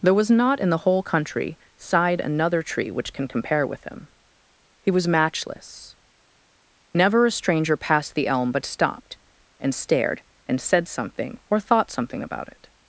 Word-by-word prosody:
There 185 0 +6
was 215 +3 +3
not 245 +4 +5
in 185 -3 +1
the 165 - +2
whole 185 +2 +2
country 160 -2 -3 0.2
side 175 0 +1
another 165 +3 0
tree 160 - -4
which - - -5
can 135 -1 -5
compare 140 +4 0
with - - -9
him. - - -14 0.7
He - - 0
was 180 -2 +2
matchless. 160 -1 -1 1.0
Never 205 +7 +5
a 235 - +2
stranger 160 -6 +1
passed 150 -2 0
the 145 - +1
elm 125 -2 0
but - - -2
stopped - - -3 0.4
and 135 - -1
stared - - 0 0.3
and 130 - 0
said 170 +7 +2
something 235 +5 -7
or 210 +1 +3
thought 220 0 +2
something 125 -2 -5
about - - -9
it. - - -23
170 Hz, 170 wpm, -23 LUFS, 150-195 Hz, 1.0 s, There